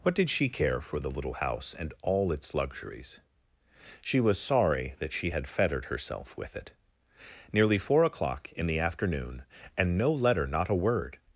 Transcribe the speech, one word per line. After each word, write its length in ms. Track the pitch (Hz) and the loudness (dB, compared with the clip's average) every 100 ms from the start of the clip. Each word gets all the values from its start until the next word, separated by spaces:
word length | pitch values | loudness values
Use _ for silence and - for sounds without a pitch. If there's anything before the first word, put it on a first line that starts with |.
What 120 | 180 | 2
did 140 | 180 170 | 2 2
she 200 | - 135 | 2 0
care 320 | - 73 62 | 2 0 0
for 180 | - 76 | -4 -4
the 120 | 67 | -4
little 220 | 67 67 | -4 -6
house 420 | 62 67 57 - | -4 -4 -4 -6
and 180 | - 80 - | -8 -8 -6
all 300 | - 98 95 | 0 2 2
its 240 | 76 - | -2 -2
luxuries! 640 | 73 67 - - 57 62 - _ _ _ _ _ _ - - | -2 -4 -6 -12 -12 -14 -16 _ _ _ _ _ _ -20 -12
She 180 | - 135 | 0 4
was 200 | 110 98 | 4 4
sorry 560 | - 135 90 69 65 - | 4 4 4 2 -2 -6
that 140 | 78 | -6
she 160 | - 87 | -4 -4
had 200 | 82 65 | -4 -4
fettered 400 | - 92 69 - | 0 2 0 -4
herself 500 | 62 - 50 - - | -6 -4 -8 -10 -12
with 180 | 50 | -10
it.... 180 | - - _ _ _ _ _ - - - | -10 -14 _ _ _ _ _ -20 -20 -2
Nearly 260 | 107 107 104 | 4 4 4
four 260 | - 147 | 4 4
o'clock 480 | 165 - 73 64 - | 4 2 -4 -4 -10
in 160 | - 82 | -4 -2
the 120 | 80 | 0
afternoon, 640 | 85 - 98 73 60 62 - - - - | -2 -2 -2 -2 -4 -10 -14 -20 -10 -2
and 200 | 90 90 | 0 2
no 160 | 127 | 2
letter 320 | 151 120 98 | 2 2 2
not 240 | 69 78 92 | 0 0 0
a 60 | |
word! 420 | 95 98 117 65 - _ | 2 2 0 -4 -14 _